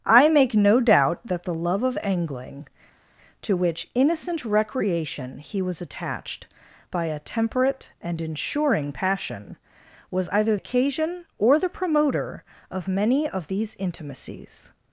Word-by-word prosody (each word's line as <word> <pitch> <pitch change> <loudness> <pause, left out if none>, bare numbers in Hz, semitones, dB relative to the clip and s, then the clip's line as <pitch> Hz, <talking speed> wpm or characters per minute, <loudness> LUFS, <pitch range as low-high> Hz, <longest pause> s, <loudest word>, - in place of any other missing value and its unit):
I 245 +7 +9
make 275 -7 +5
no 210 +3 +6
doubt 215 -8 +5
that 180 -5 -3
the 180 - -3
love 175 +6 -1
of 255 +2 0
angling, 150 -7 -4 0.7
to 200 - +1
which 175 -2 -1
innocent 315 +3 +1
recreation 195 - -1
he 150 +7 -5
was 180 -3 -3
attached 175 - -6 0.4
by 175 -2 -1
a 155 -2 -3
temperate 255 - -1
and 170 -1 -4
ensuring 160 - 0
passion, 185 - -3 0.5
was 185 -1 -1
either 215 +1 +3
occasion 280 - -1
or 260 +9 +6
the 370 - 0
promoter 305 -6 0 0.3
of 185 0 -6
many 240 +11 +2
of 185 - -5
these 210 +4 -3
intimacies. 160 -7 -8
200 Hz, 135 wpm, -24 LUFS, 170-260 Hz, 0.7 s, I